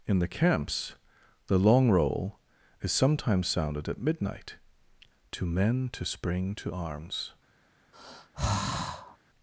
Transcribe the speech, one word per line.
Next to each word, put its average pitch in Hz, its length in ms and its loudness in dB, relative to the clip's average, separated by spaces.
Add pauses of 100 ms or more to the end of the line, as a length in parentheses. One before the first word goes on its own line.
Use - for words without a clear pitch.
In 95 100 2
the 90 100 2
camps, - 680 -2 (500)
the 95 140 4
long 117 320 6
roll 87 480 2 (420)
is - 120 -2
sometimes 123 560 2
sounded 76 400 -2
at - 100 -4
midnight, - 560 -4 (760)
to - 160 -6
men 110 460 0
to - 120 -8
spring 92 520 -4
to - 140 -8
arms. 87 680 -8 (2000)